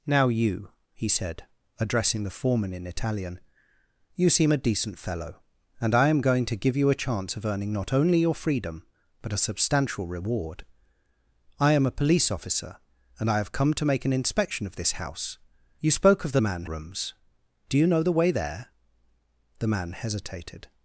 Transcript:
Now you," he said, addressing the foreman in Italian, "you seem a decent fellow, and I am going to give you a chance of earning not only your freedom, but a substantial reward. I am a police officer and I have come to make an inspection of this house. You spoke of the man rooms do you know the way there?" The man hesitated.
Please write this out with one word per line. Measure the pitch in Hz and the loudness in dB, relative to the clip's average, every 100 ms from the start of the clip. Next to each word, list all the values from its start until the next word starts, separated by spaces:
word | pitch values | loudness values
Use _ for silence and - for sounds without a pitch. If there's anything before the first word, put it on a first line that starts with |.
Now | - 143 131 | 2 4 4
you," | 113 113 92 101 _ _ | 4 2 0 -8 _ _
he | - 110 | -6 -2
said, | - 90 80 - _ _ _ | -2 -4 -8 -14 _ _ _
addressing | 110 120 - 110 | -2 0 0 -2
the | 98 | -4
foreman | - 131 120 98 | -2 0 0 -2
in | 90 90 | -6 -8
Italian, | - 113 107 90 87 - _ _ _ _ _ _ | -4 -2 -2 -6 -10 -16 _ _ _ _ _ _
"you | - 175 | 2 2
seem | - 151 | 4 4
a | 147 | 4
decent | 127 104 110 90 | 2 0 -4 -8
fellow, | - 85 80 - _ _ _ - | -8 -6 -8 -12 _ _ _ -4
and | 113 | 2
I | 117 143 | 4 4
am | 156 | 4
going | 131 127 | 2 2
to | 120 | 0
give | 107 135 | 0 0
you | 127 139 | 2 2
a | |
chance | 139 - 107 95 - | 2 -2 -4 -4 -4
of | |
earning | 107 98 101 | -4 -2 -2
not | 104 95 | -4 0
only | 135 165 170 | 2 4 4
your | 165 | 2
freedom, | 156 160 135 85 82 _ _ _ _ | 0 -2 -2 -4 -10 _ _ _ _
but | 101 | -6
a | 104 - | -4 -4
substantial | 101 - 143 135 - 87 | -2 0 2 0 -4 -6
reward. | 87 98 120 80 85 - _ _ _ _ _ _ _ - _ | -4 -2 -2 -4 -10 -16 _ _ _ _ _ _ _ -20 _
I | 143 | 4
am | 151 | 4
a | 131 - | 2 2
police | 147 170 - | 2 4 2
officer | 95 95 - - - _ _ _ - | -2 -4 -6 -6 -16 _ _ _ -4
and | 110 | 0
I | 107 | 0
have | 104 | -2
come | - 139 | 0 0
to | 156 | 2
make | 151 135 | 0 0
an | 135 | 0
inspection | 131 131 - 202 - | 0 0 -2 -2 -4
of | 98 - | -6 -4
this | - | -4
house. | - 82 - - - _ _ _ _ | -4 -8 -8 -12 -12 _ _ _ _
You | 151 | -2
spoke | - 196 196 | 6 6 6
of | 147 | 2
the | 127 | 2
man | 110 90 87 | 2 -2 -6
rooms | 80 80 95 - - _ _ _ _ _ | -8 -8 -10 -10 -12 _ _ _ _ _
do | 135 | 2
you | 170 | 4
know | 165 | 4
the | 165 | 2
way | 165 175 | 4 2
there?" | 131 73 82 - _ _ _ _ _ _ _ _ _ | 2 -4 -8 -14 _ _ _ _ _ _ _ _ _
The | 110 | -2
man | 104 87 | 0 -4
hesitated. | 90 113 104 - 90 - 87 - _ | -6 -6 -6 -8 -12 -12 -16 -20 _